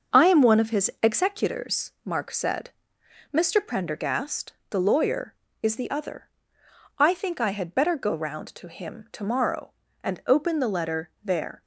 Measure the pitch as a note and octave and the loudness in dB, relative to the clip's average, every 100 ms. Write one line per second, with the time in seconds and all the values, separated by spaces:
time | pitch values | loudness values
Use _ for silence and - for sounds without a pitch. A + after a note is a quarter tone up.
0 | _ C4 E4+ E4+ B3 A3 A3 A3 - - | _ 6 8 8 6 6 4 0 -2 2
1 | A3+ - G4 - F#3 - - - - _ | 0 2 -2 0 -4 -4 -6 -6 -6 _
2 | - E3 - - F#3 - - _ _ _ | -6 -4 -4 -4 -4 -4 -8 _ _ _
3 | _ - _ D4 F4 G#4+ - A3+ E3+ D3+ | _ -20 _ 0 2 0 -2 -4 -4 -4
4 | C#3+ C3+ F#3+ - - _ _ F#3+ F#3 C4+ | -2 -2 -4 -8 -10 _ _ 0 2 2
5 | A3 - - _ _ _ A3 A3 A#3+ D4+ | 2 -2 -6 _ _ _ -4 -2 -4 -6
6 | - - _ _ _ _ _ - - _ | -6 -14 _ _ _ _ _ -20 -20 _
7 | D4+ F#4 F#4 E4 A3 G3+ F3 B3 D#4+ D#4 | 2 2 -4 -2 -2 -2 -2 0 0 0
8 | G#3 D#3 D#3 D3+ - - F3 - E3+ C3+ | -2 -2 -4 -6 -12 -14 -16 -12 -12 -12
9 | - - G#3 B3 G#3 - - _ _ _ | -18 -8 -4 0 -2 -2 -10 _ _ _
10 | - F#3 - D4 E4+ D#4+ A#3+ F#3 D#3+ D#3+ | -8 -6 2 2 2 0 0 -2 -2 -4
11 | E3 _ G3+ E3+ D3 - | -6 _ -2 -2 -2 -10